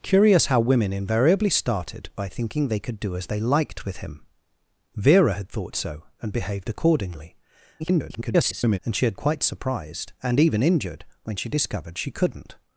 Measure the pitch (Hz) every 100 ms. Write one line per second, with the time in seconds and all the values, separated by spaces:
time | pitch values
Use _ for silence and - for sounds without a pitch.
0 | - 190 214 185 - 127 117 127 101 98
1 | 98 110 139 185 208 - - 101 85 -
2 | - - 98 - 117 147 139 107 - 110
3 | 104 90 - 107 113 147 147 - - -
4 | 82 76 - _ _ _ _ _ _ -
5 | 104 185 135 95 95 113 92 - 85 76
6 | - _ - 98 90 101 - - 165 160
7 | 95 85 78 _ _ _ _ _ 160 180
8 | - - - 175 - - 117 98 - -
9 | 120 98 147 156 - - 131 120 78 -
10 | - - 127 120 156 107 143 175 95 -
11 | - _ - 101 113 147 - 98 78 85
12 | - - 175 73 - - _